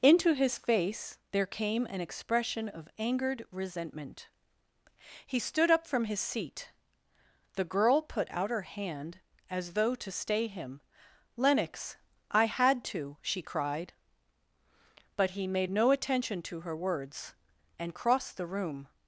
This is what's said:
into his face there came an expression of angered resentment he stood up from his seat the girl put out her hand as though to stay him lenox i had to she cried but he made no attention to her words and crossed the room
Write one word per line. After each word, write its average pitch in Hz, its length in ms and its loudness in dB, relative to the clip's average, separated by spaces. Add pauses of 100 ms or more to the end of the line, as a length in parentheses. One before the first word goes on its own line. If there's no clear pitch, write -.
into 320 320 8
his 262 240 2
face 214 600 -2 (140)
there 196 140 2
came 220 420 -2
an 190 140 -6
expression 226 680 -2
of 156 280 -12
angered 254 540 -2
resentment 170 800 -8 (960)
he 254 120 -2
stood 320 320 2
up 330 160 4
from 240 180 0
his 208 140 -4
seat - 520 -6 (840)
the 190 100 0
girl 220 360 4
put - 300 -4
out 190 200 -2
her 226 120 -2
hand 170 560 -6 (300)
as 180 240 -4
though 220 220 2
to 208 160 -8
stay 220 360 -2
him 143 340 -8 (560)
lenox 254 600 0 (340)
i 220 140 6
had 254 400 2
to 143 360 -6
she - 200 -4
cried 151 520 -2 (1200)
but 190 160 2
he 190 160 -2
made 185 240 0
no 214 220 4
attention 254 520 0
to 165 180 -8
her 165 140 -4
words 156 580 -4 (460)
and 170 160 -4
crossed - 420 2
the 180 100 -2
room 165 420 -4 (200)